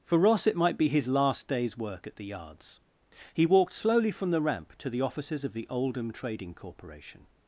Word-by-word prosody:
For 170 - +3
Ross 215 +4 +5
it 215 - +3
might 175 0 +2
be 155 - +3
his 145 -3 +1
last 140 +1 +1
day's 120 -4 -2
work 105 -6 -8
at - - -13
the 105 - -11
Yards. 85 -6 -13 0.5
He 165 - +4
walked 185 +1 +5
slowly 225 -1 +2
from 190 -2 -4
the 165 -2 +2
ramp 150 -1 -3
to 135 - -6
the 125 +2 -3
offices 145 +2 -4
of 140 - -5
the 115 0 -7
Oldham 125 -2 -3
Trading 110 -7 -8
Corporation. - - -17
135 Hz, 210 wpm, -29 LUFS, 115-170 Hz, 0.5 s, Ross